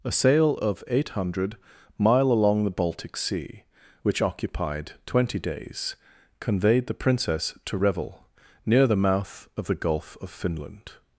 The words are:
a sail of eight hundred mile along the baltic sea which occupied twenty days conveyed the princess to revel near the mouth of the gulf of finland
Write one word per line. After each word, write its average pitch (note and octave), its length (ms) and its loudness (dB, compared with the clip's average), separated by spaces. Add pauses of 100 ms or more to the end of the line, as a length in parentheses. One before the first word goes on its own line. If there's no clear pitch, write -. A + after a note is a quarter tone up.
a A#2 80 -4
sail D3+ 460 4
of G2+ 300 -2
eight C3 220 0
hundred F#2+ 480 -2 (400)
mile B2+ 340 4
along G#2+ 320 4
the G2+ 80 0
baltic - 440 -4
sea - 500 -6 (360)
which G#2 200 0
occupied D#2+ 720 -4 (140)
twenty B2 320 0
days - 580 -8 (420)
conveyed A2 480 2
the A2+ 80 -6
princess - 680 -2
to - 120 -6
revel F2+ 520 -2 (400)
near B2+ 200 6
the A2+ 120 4
mouth F#2+ 600 0
of G2 100 -6
the G2 80 0
gulf D#2 460 -2
of F#2 100 -12
finland E2+ 600 -6 (260)